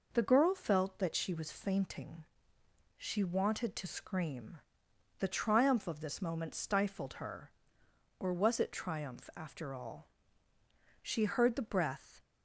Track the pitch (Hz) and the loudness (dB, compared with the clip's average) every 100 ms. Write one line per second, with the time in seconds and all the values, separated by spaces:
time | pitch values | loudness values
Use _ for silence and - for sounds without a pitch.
0 | _ - 208 262 339 381 - 190 190 - | _ 0 6 6 6 2 2 2 2 -2
1 | 175 - - 165 160 - - 190 190 - | -2 -2 -2 -4 -6 -6 -2 0 0 -6
2 | 165 170 - _ _ _ _ _ _ _ | -10 -14 -16 _ _ _ _ _ _ _
3 | - 208 185 185 196 220 226 - 185 - | -4 -2 0 2 0 0 -4 -6 -8 -10
4 | - 185 165 131 113 165 _ _ _ _ | -4 -2 -2 -4 -10 -14 _ _ _ _
5 | _ _ 190 - - 214 269 247 - 151 | _ _ -4 -2 2 4 6 2 0 -6
6 | 151 - 170 165 165 - - 196 202 - | -6 -4 -4 -4 -6 -8 0 0 0 -2
7 | 139 - 110 95 147 _ _ _ _ _ | -8 -6 -8 -8 -14 _ _ _ _ _
8 | _ _ 185 175 208 - - - - 156 | _ _ -2 4 2 4 -2 -2 -4 -4
9 | 143 120 - - 156 - 147 135 120 147 | -4 -8 -12 -12 -12 -8 -8 -6 -8 -10
10 | - _ _ _ _ _ _ _ _ _ | -16 _ _ _ _ _ _ _ _ _
11 | - - 214 - 247 233 220 190 147 135 | -6 0 0 4 4 4 -2 0 0 -4
12 | - - _ _ | -14 -20 _ _